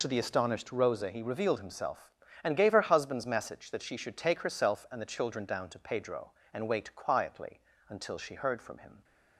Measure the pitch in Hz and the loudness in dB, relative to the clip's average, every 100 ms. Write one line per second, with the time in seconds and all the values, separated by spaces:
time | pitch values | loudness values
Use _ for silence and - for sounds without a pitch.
0 | 139 127 - 139 120 110 - 127 123 110 | 0 0 2 2 2 0 -2 4 4 4
1 | 98 113 113 127 202 123 98 - 76 76 | -4 -4 -4 0 2 0 -2 -6 -6 -6
2 | - _ - - 170 147 214 214 - 160 | -18 _ -20 -6 -2 4 8 8 8 4
3 | 139 127 120 113 - - - 107 - 127 | 6 -4 0 -2 -2 -12 -8 -8 -6 -8
4 | 123 - 165 170 180 - 110 104 - 120 | -8 -2 0 0 -2 2 2 2 -6 -10
5 | 107 - 120 110 101 95 90 104 - 113 | -8 -4 -4 -4 -4 -4 -6 -14 -4 -4
6 | 98 80 - _ _ 107 110 110 - - | -4 -10 -10 _ _ -6 0 0 -2 -6
7 | - 127 87 - - - _ _ _ 101 | 2 2 2 -6 -14 -14 _ _ _ -12
8 | - 85 - 95 135 117 - - - - | -8 -8 -10 -4 -4 -4 -8 -16 -18 -20
9 | _ _ _ | _ _ _